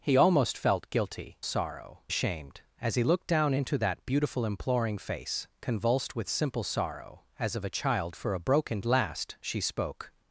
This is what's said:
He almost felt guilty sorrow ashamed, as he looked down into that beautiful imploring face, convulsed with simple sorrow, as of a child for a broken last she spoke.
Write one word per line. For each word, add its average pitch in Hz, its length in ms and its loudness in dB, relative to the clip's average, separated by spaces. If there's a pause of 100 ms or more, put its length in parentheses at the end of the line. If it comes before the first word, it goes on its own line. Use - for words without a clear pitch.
He 135 140 6
almost 156 400 6
felt 98 320 2
guilty - 520 -2
sorrow 73 640 -6
ashamed, 80 540 -4 (200)
as 117 140 -2
he 123 80 2
looked 156 240 2
down 156 260 2
into 139 260 0
that 98 280 -2
beautiful 135 400 0
imploring 110 520 0
face, - 500 -6 (120)
convulsed 117 540 0
with 113 140 -2
simple 131 340 -2
sorrow, 78 600 -4 (140)
as 107 200 -2
of 95 80 -4
a 98 60 -2
child 98 440 0
for - 180 -2
a 92 80 0
broken 131 440 2
last 113 560 0
she - 220 -4
spoke. - 500 -6 (200)